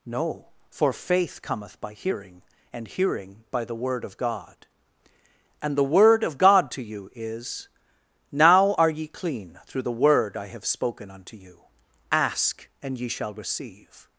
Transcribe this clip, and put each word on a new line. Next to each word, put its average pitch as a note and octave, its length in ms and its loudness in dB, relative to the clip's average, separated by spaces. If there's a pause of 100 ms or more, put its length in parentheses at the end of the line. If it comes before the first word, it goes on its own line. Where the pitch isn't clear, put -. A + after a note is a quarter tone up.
"No, B2+ 420 -6 (240)
'for C#3 220 2
faith - 500 -2
cometh G#2+ 360 -6
by G#2 140 -8
hearing F#2+ 480 -6 (320)
and A#2 140 -8
hearing A2 640 -4
by A#2+ 140 -2
the A#2 100 -6
word B2 280 -2
of G2+ 140 -12
God;' A2 480 -6 (960)
and D3 160 -2
the C#3 140 2
word A3 320 6
of D3 160 -6
God F#3 320 6
to C3+ 100 -8
you G#2 320 -8
is, A2+ 560 -10 (640)
'Now F3+ 460 6
are E3 120 4
ye D#3 180 -6
clean G#2+ 580 -6
through B2+ 180 -4
the B2 80 -2
word A#2 460 4
I G2+ 100 -8
have G2+ 180 -12
spoken A#2 440 -6
unto F#2+ 260 -16
you.' F#2+ 280 -20 (480)
'Ask - 580 -2 (120)
and C3 160 -6
ye A#2+ 120 -6
shall A2 240 -8
receive." G#2 760 -14 (100)